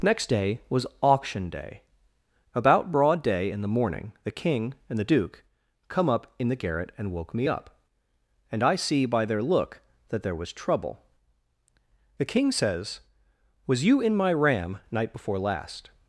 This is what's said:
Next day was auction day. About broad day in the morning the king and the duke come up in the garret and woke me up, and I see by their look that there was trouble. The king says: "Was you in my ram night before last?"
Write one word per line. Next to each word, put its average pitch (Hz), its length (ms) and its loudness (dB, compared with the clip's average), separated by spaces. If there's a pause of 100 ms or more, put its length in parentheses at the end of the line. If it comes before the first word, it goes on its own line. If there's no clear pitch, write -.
Next 220 240 0
day 104 400 0
was 127 200 -2 (160)
auction 131 480 2
day. - 320 -12 (720)
About 135 360 4
broad 147 300 2
day 98 300 0
in 101 100 -6
the 101 60 -4
morning 107 460 -2 (100)
the 120 80 -6
king 131 420 -2 (160)
and 117 80 -4
the 107 60 0
duke 107 400 0 (460)
come 180 200 0
up 117 300 -2
in 123 80 -2
the 127 80 0
garret 85 420 -4
and 104 140 -6
woke 85 240 -8
me 120 120 -2
up, - 360 -6 (680)
and 113 140 -2
I 165 120 4
see 143 280 0
by 117 220 2
their 107 160 0
look 139 400 0 (260)
that 107 140 -4
there 92 140 -2
was 82 180 -8
trouble. - 460 -4 (1160)
The 147 80 -2
king 269 260 2
says: 98 520 -2 (640)
"Was 127 180 2
you 262 160 6
in 220 160 2
my 190 160 2
ram 117 460 2 (120)
night 110 220 -2
before - 260 -4
last?" 95 520 -4 (180)